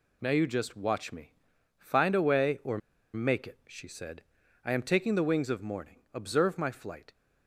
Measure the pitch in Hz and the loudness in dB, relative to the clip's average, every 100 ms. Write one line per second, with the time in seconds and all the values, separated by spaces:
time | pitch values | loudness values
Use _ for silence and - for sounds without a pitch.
0 | _ _ 127 147 156 120 113 104 101 104 | _ _ 0 2 2 0 -2 -4 0 0
1 | - 85 73 _ _ _ _ _ - 131 | -2 -12 -14 _ _ _ _ _ 0 2
2 | 170 196 151 139 139 143 - 107 _ _ | 4 2 4 4 2 0 -4 -6 _ _
3 | _ 113 123 123 - - _ - - - | _ -2 0 0 -2 -18 _ -18 -16 -12
4 | 82 82 _ _ _ _ - 127 120 185 | -12 -12 _ _ _ _ -2 0 2 2
5 | 208 202 156 160 127 113 104 101 82 - | 2 0 2 2 0 -4 -4 -8 -10 -20
6 | _ 127 98 123 185 175 143 - 98 78 | _ -12 0 2 2 0 -6 -6 -12 -12
7 | - _ _ _ | -16 _ _ _